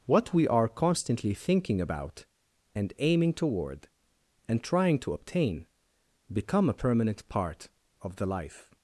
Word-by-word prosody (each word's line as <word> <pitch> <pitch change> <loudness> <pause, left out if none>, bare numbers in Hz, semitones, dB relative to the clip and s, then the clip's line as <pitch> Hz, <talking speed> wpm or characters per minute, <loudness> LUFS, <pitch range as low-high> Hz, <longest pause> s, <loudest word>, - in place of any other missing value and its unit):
What 210 - +4
we 165 -4 +5
are 115 -1 +4
constantly 125 -5 0
thinking 175 - +1
about, 85 - -6 0.5
and 100 -2 -4
aiming 165 +3 +4
toward 90 - -3 0.6
and 115 0 -1
trying 175 -4 +3
to - - -5
obtain 145 - -2 0.6
become 185 - +2
a - - 0
permanent 115 -4 0
part - - -4 0.3
of 95 -2 -9
the 100 - -3
life. 95 -6 -7
120 Hz, 135 wpm, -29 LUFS, 100-165 Hz, 0.6 s, we